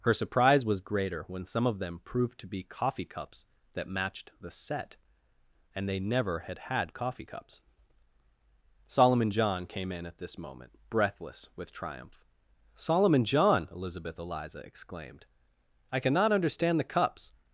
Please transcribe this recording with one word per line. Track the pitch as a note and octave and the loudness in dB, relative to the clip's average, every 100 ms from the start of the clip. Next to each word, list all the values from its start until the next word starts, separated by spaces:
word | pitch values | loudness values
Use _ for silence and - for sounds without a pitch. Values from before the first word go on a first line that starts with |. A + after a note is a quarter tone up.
Her | A#2+ | 4
surprise | A2+ A2 B2+ B2+ C#3+ | 2 2 4 6 6
was | A2+ G2 | 4 0
greater | - G#2 F#2+ E2+ D2 | 0 0 0 -4 -6
when | F#2 | -8
some | F2+ A#2 A#2+ | -4 0 0
of | G2+ | 0
them | F2+ E2+ | -6 -6
proved | - B2 A#2+ - | -6 -2 -2 -4
to | F#2 | -8
be | F#2+ | -8
coffee | - - B2+ - | -8 -4 -2 -2
cups | F2 - D2 - - _ _ | -8 -8 -10 -14 -20 _ _
that | F2 E2 | -8 -6
matched | F#2+ F#2+ - - _ | -4 -4 -6 -18 _
the | F2 | -14
set! | - - D3 - - _ _ _ _ _ _ _ | -10 -6 -6 -6 -16 _ _ _ _ _ _ _
And | G2 G2 | -4 -2
they | F#2+ | -2
never | G2 B2 G#2 E2 | 0 0 0 -4
had | - F#2 | -6 -12
had | - C3 F2 | -4 -2 -2
coffee | - B2 - | -4 -6 -6
cups. | - - - - _ _ _ _ _ _ _ _ _ _ _ _ - | -12 -14 -14 -20 _ _ _ _ _ _ _ _ _ _ _ _ -4
Solomon | - B2+ B2 A2 | 6 6 6 2
John | G2 A2 F2+ F2+ | 2 0 0 -6
came | G2 F#2 | -6 -6
in | F2 F2 | -6 -8
at | - | -10
this | F2 - | -12 -10
moment, | D2+ C2 B1+ _ - | -12 -14 -20 _ -4
breathless | A2 G2+ - D#2 - - - | 2 2 0 -14 -14 -16 -14
with | D#2+ | -14
triumph. | - E2 C2+ B1+ - _ _ _ _ _ - | -10 -10 -10 -14 -20 _ _ _ _ _ -10
"Solomon | - E3+ G3+ C#3+ G#2+ | 0 4 6 6 6
John!" | C#3 G3+ B2+ D#2+ | 4 4 4 0
Elizabeth | F2+ F#2 E2+ E2 D#2+ | -8 -8 -6 -8 -8
Eliza | F2 D#2+ D#2 D2+ | -8 -6 -8 -12
exclaimed; | - - - F2 C#2+ - - _ _ _ _ _ _ | -16 -18 -12 -12 -12 -16 -20 _ _ _ _ _ _
"I | C3 | -2
cannot | C3 D3+ G#3+ | 2 2 4
understand | G#3 E3 - E3+ E3 | 4 2 0 2 2
the | - | 2
cups!" | F3+ D3+ - - _ _ | 2 2 -2 -12 _ _